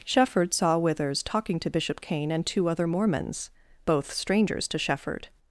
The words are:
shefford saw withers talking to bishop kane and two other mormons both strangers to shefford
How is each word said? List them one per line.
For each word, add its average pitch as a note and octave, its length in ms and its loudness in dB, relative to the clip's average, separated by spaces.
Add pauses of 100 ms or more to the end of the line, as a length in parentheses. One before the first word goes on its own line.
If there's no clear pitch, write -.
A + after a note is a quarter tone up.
shefford G3 500 2
saw E3 240 2
withers D3+ 440 0
talking G#3 380 -2
to D#3+ 100 -4
bishop - 320 -2
kane D3+ 300 -2
and D#3+ 140 0
two F3 240 0
other E3 180 0
mormons F3+ 640 -2 (360)
both D3+ 260 2
strangers F#3+ 580 0
to - 80 -4
shefford - 520 -4 (200)